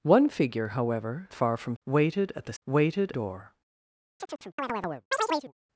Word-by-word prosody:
One 225 - +8
figure, 115 - 0
however, 120 - -3
far 115 -2 +2
from 120 +1 -6
Waited 155 +8 +3
at - - -11
the 115 - -8
waited 155 +8 +3
door. - - -7
140 Hz, 105 wpm, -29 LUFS, 115-175 Hz, -, One